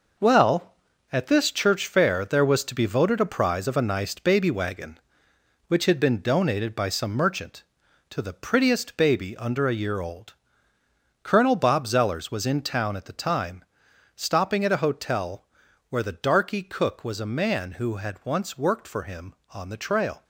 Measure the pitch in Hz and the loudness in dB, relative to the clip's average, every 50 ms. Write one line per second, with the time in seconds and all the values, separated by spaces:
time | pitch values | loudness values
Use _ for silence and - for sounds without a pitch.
0 | _ _ _ _ 202 226 254 226 131 107 139 180 - - _ _ _ _ _ _ | _ _ _ _ 4 6 8 8 6 6 4 0 -2 -10 _ _ _ _ _ _
1 | _ _ - 131 - - 285 302 - - - - - 202 196 190 - - - 190 | _ _ -4 -4 2 4 2 2 2 0 -4 0 2 2 2 2 -2 0 4 4
2 | 175 120 90 90 98 101 - 143 143 135 139 135 - - 127 127 117 104 101 127 | 4 4 4 0 -2 0 2 2 4 4 4 2 0 -4 -2 -2 -2 0 2 2
3 | 160 190 233 220 214 180 - - 110 90 87 92 92 - 127 147 123 104 98 98 | 2 2 2 0 -2 -2 0 0 0 2 0 0 -2 -2 -2 0 0 0 -2 -2
4 | 101 - - - _ 175 190 208 185 180 123 95 90 90 95 - - 78 80 - | -4 -4 -8 -2 _ 2 2 2 2 0 -2 -2 -4 -4 -6 -10 -14 -16 -16 -20
5 | _ _ _ _ _ _ _ _ _ _ _ _ _ _ 170 170 - - 175 135 | _ _ _ _ _ _ _ _ _ _ _ _ _ _ -2 2 2 2 2 4
6 | 147 139 120 104 - 123 135 175 196 151 101 101 110 113 113 - 101 98 - - | 2 2 2 0 0 0 2 2 2 0 0 -2 -4 -4 -4 -4 -4 -4 -2 -4
7 | 123 104 104 127 165 190 185 - - - - - _ _ _ _ _ _ _ _ | -4 -4 -2 0 0 0 -2 -4 -12 -12 -16 -20 _ _ _ _ _ _ _ _
8 | _ _ - - 104 98 90 _ - - - 254 262 254 247 226 - - _ - | _ _ -10 -8 -8 -8 -12 _ -6 0 2 2 4 4 2 0 -4 -10 _ 2
9 | 160 151 131 95 95 92 113 - 120 117 120 135 143 131 120 110 104 104 104 98 | 4 4 4 0 -2 -10 -10 -6 -6 -4 -2 0 0 -2 -2 -2 -2 -4 -4 -4
10 | 87 85 85 87 110 - - _ _ _ _ _ _ _ _ _ _ _ _ _ | -4 -6 -10 -12 -18 -20 -20 _ _ _ _ _ _ _ _ _ _ _ _ _
11 | _ _ _ _ _ - - 214 247 269 254 175 - 123 135 156 131 107 113 127 | _ _ _ _ _ 4 4 6 6 6 2 4 4 2 2 2 0 0 2 2
12 | 120 104 85 82 - - 120 107 98 131 139 147 135 - - 127 110 104 101 95 | 2 2 0 -4 -8 -8 -8 -4 -2 -2 -2 -2 -4 -4 -2 -2 -2 -2 -4 -6
13 | - - - - - 165 170 139 95 85 92 90 _ _ _ _ _ _ _ _ | -10 -12 -16 -8 -4 -2 -2 -2 -4 -6 -10 -16 _ _ _ _ _ _ _ _
14 | _ _ _ - - - - 160 190 190 214 202 196 202 196 - - 151 135 - | _ _ _ -10 -4 0 2 2 2 2 -2 -2 0 0 0 2 0 -2 -2 -2
15 | - - 127 104 92 87 95 - _ _ _ _ _ _ _ _ _ _ - 120 | -4 -4 -2 -2 -2 -6 -8 -12 _ _ _ _ _ _ _ _ _ _ -4 -4
16 | 110 101 87 _ - 135 151 190 190 - - 202 190 _ - - 170 131 - - | -4 -4 -8 _ 0 2 2 2 2 0 -6 -6 -6 _ -2 0 0 0 0 -4
17 | - 120 104 101 110 104 113 147 190 226 202 110 90 92 92 - 120 117 107 98 | -8 -8 -6 -4 -6 -4 -2 -2 -2 -2 -2 -4 -4 -8 -8 -4 -4 -4 -4 -4
18 | 104 107 98 - _ 123 147 185 202 - - 123 135 170 220 - - - - 104 | -6 -8 -10 -8 _ -4 -4 -4 -4 -6 -8 -2 -2 -2 -2 -2 -6 -10 -8 -8
19 | 90 110 90 82 85 92 - _ _ _ - 107 90 92 107 107 - - 196 220 | -8 -8 -12 -12 -14 -16 -18 _ _ _ -14 -12 -10 -10 -10 -10 -4 -2 0 0
20 | 202 117 78 - _ | 0 -2 -6 -10 _